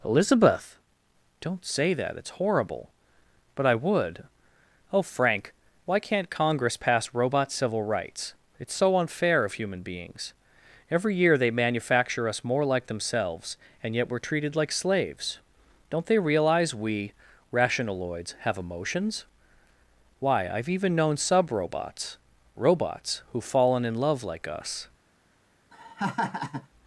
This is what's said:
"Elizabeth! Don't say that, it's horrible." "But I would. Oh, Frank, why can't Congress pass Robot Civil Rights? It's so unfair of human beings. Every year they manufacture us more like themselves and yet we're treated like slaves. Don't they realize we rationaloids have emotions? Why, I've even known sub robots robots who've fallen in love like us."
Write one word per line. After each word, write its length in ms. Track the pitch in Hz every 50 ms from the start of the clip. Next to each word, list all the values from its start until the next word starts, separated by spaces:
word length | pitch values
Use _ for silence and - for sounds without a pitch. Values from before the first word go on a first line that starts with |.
| -
"Elizabeth! 680 | - 110 147 202 - 277 233 220 135 92 - - - - _ _ _ _ _ _ _ _ _ _ _ _ _
Don't 220 | - 160 190 180 -
say 300 | - - - 143 180 185
that, 240 | 131 95 - -
it's 140 | 82 - -
horrible." 580 | - - 180 208 202 147 110 82 76 60 - _ _ _ _ _ _ _ _ _ _ _ _ _ _
"But 140 | - 135
I 80 | 131 120
would. 480 | 113 131 185 208 170 104 82 82 - - - _ _ _ _ _ _ _ _ _ _ _ _
Oh, 120 | - 196 180
Frank, 500 | - - - 127 120 107 101 - - _ _ _ _ _ _ _
why 140 | - 185 208
can't 320 | - - 220 202 175 -
Congress 440 | - - 156 156 156 135 123 117 -
pass 380 | - - 131 120 117 - - -
Robot 380 | 120 123 127 139 139 139 -
Civil 320 | - - 139 117 110 110 104
Rights? 500 | 107 107 92 90 - _ - - - - _ _ _ _
It's 160 | _ 135 - -
so 240 | - 196 190 185
unfair 480 | 185 170 156 - - 175 175 170 147 110
of 80 | 98 -
human 300 | - 113 101 92 90 90
beings. 500 | 92 90 87 85 85 - - - - _ _ _ _ _ _ _ - - - _ _
Every 260 | 151 170 190 214 196
year 220 | 180 180 175 156
they 140 | 131 127 117
manufacture 760 | 113 120 120 120 120 117 - - 127 123 123 - - - 117
us 160 | 110 104 - -
more 220 | 120 123 143 147
like 220 | 139 131 127 -
themselves 720 | - 113 104 - - - 117 101 87 82 95 - - - _ - - _ _ -
and 120 | 113 110
yet 140 | 117 123 -
we're 100 | 123 120
treated 360 | - - 156 151 147 147 151
like 160 | 156 151 -
slaves. 680 | - - - 180 196 185 120 80 71 - - - - - _ _ _ _ _ _ _ _ _ _
Don't 160 | - 165 165
they 120 | - 220 214
realize 540 | 180 151 147 156 151 156 160 170 170 156 127
we 380 | 104 107 110 107 104 101 104 _ _ - - - _ _ _ -
rationaloids 800 | 120 123 123 - - 123 107 98 90 90 87 87 85 87 - - -
have 180 | - 117 101
emotions? 680 | 95 87 87 87 85 98 - - 175 202 220 214 - - _ _ _ _ _ _ _ _ _ _ _ _ _ _ _ _ _ _ _
Why, 280 | 131 139 131 107 92
I've 220 | 90 92 107 120 160
even 260 | 185 185 202 185 170
known 220 | 165 156 156 151
sub 340 | 143 - - 185 185 180 151
robots 680 | 120 101 87 - - - - - - - - - - _ _ _ _ _ _ _ _
robots 680 | 104 110 147 185 151 110 80 - - - - - - - -
who've 140 | - 120 -
fallen 420 | - - 135 127 127 127 123 120
in 140 | 117 113 117
love 240 | 131 151 151 127 113
like 240 | 92 80 82 -
us." 400 | 73 78 - - - - - - - _ _ _ _ _ _ _ _ _ _ _ _ _ _ _ _ - - - - - - 202 - - - 214 - - - - 143 - 135 - _ _ _ _